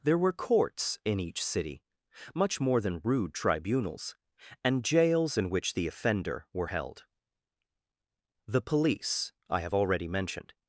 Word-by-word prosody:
There 155 +4 +5
were 185 +2 +3
courts - - +1
in 105 -2 +1
each 85 -2 -3
city, - - -3 0.5
much 195 +4 +1
more 130 -3 +3
than 90 -5 -3
rude 115 - 0
tribunals, 105 +11 -1 0.5
and 130 -1 +2
jails 165 -1 +4
in 95 -4 +1
which 95 0 0
the 90 - -1
offender 105 +1 -2
were - - -3
held. - - -6 1.4
The 130 - +2
police 155 0 +1 0.2
I 90 - 0
have 85 +3 -5
already 95 -4 +2
mentioned. 95 0 -4
115 Hz, 140 wpm, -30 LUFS, 95-150 Hz, 1.4 s, There